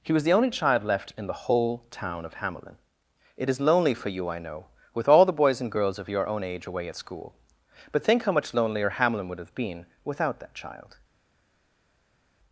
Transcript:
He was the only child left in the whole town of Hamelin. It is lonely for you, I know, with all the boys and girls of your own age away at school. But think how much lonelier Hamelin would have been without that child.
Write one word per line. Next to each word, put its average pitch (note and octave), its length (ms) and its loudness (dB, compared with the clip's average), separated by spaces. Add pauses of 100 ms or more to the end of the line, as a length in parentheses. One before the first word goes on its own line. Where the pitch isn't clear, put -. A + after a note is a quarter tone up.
He D#3+ 100 0
was D#3 100 2
the E3 100 4
only A#3 160 4
child C3+ 340 2
left G#2 320 -2
in G#2 120 -8
the F2 180 -8
whole A#2+ 460 0
town E2+ 340 -8
of D#2+ 100 -10
Hamelin. - 420 -8 (600)
It B2+ 120 -2
is B2+ 120 -2
lonely D#3 320 4
for - 160 -6
you, F#2 200 -6
I E2+ 100 -6
know, D#2+ 260 -12 (300)
with A#2 120 0
all D#3+ 180 10
the F#3 80 -2
boys C#3 280 2
and A#2 100 -4
girls G2+ 280 0
of G2 100 -12
your G2 180 0
own G#2 160 -4
age F2+ 220 -8
away F2 240 -6
at D#2+ 80 -10
school. - 400 -12 (580)
But - 120 -2
think A#3 180 4
how G3 100 0
much D#3 220 0
lonelier G#2+ 360 2
Hamelin A2+ 380 0
would F2+ 120 -8
have E2+ 140 -14
been F2+ 320 -8 (180)
without C#3+ 340 -4
that - 160 -20
child. - 440 -16 (1500)